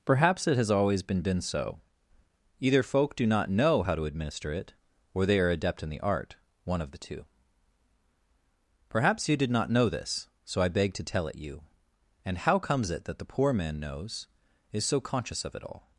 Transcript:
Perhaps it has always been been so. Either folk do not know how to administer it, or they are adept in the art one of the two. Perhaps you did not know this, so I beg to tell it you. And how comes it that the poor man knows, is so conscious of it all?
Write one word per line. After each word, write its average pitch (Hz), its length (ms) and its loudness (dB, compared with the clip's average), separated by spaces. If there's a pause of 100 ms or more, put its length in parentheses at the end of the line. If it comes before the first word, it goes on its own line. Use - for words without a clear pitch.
Perhaps 156 440 2
it 143 100 4
has 110 140 2
always 101 320 4
been 92 180 0
been 92 200 0
so. 64 380 -4 (800)
Either 131 240 4
folk 139 320 2
do 117 120 2
not 107 220 2
know 117 340 4
how 87 140 0
to 78 100 -2
administer 76 460 -6
it, - 220 -6 (400)
or 95 120 2
they 101 140 4
are 87 100 4
adept 85 340 -2
in 78 60 -6
the 73 100 -8
art 80 360 -4 (280)
one 90 180 -2
of 69 100 -8
the - 60 -20
two. - 280 -12 (1600)
Perhaps 160 380 0
you 151 80 4
did 135 140 0
not 113 220 0
know 120 180 4
this, - 380 -6 (160)
so - 180 -2
I 90 60 4
beg 98 260 2
to 87 100 -8
tell 85 240 -2
it - 80 -10
you. 73 280 -12 (600)
And 90 140 -4
how 185 220 2
comes 131 300 -2
it 76 160 -6
that - 120 -8
the 80 60 -12
poor 139 280 0
man 80 280 -2
knows, 73 480 -10 (440)
is 107 140 -4
so 143 140 0
conscious - 440 -6
of - 120 -10
it - 80 -10
all? - 220 -16 (120)